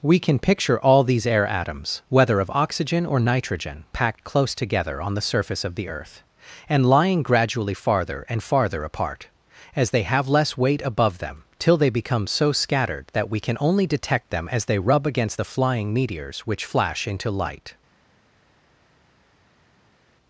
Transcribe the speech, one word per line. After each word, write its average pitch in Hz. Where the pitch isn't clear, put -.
We 160
can 156
picture -
all 135
these 117
air 107
atoms, 87
whether 127
of 95
oxygen 156
or 147
nitrogen, 104
packed -
close 139
together 90
on 98
the 101
surface 104
of 90
the 95
earth, -
and 135
lying 165
gradually 113
farther 87
and 113
farther 98
apart, 76
as 131
they 120
have 131
less 147
weight 139
above 110
them, 71
till 170
they 143
become 113
so 147
scattered 113
that 104
we 107
can 117
only 185
detect -
them 85
as 120
they 104
rub 135
against 120
the 107
flying 120
meteors 85
which -
flash 95
into 104
light. 82